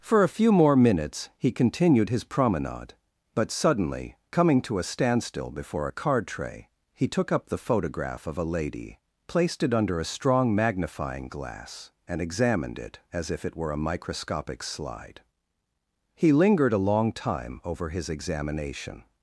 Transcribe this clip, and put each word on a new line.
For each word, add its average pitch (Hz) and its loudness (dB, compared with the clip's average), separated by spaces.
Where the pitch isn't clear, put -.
For 240 4
a 262 4
few 220 4
more 156 8
minutes 104 4
he 131 0
continued 120 4
his 113 -2
promenade, 69 -2
but 113 0
suddenly, 71 -2
coming 165 4
to 101 -2
a 87 -2
standstill 113 -2
before 73 -6
a 69 -4
card 127 -2
tray, 58 -10
he 131 0
took - -2
up 151 -2
the 92 -4
photograph 76 -4
of 80 -6
a 82 -2
lady, 64 -6
placed 175 -2
it 135 0
under 95 2
a 80 -2
strong 127 0
magnifying 82 -2
glass 62 -12
and 85 -4
examined 87 -2
it 58 -14
as 85 -6
if 82 -6
it 87 -6
were 80 -4
a 76 -4
microscopic 78 -6
slide. - -12
He 160 4
lingered 151 4
a 98 2
long 107 2
time 62 -6
over 85 -6
his 82 -6
examination. 73 -6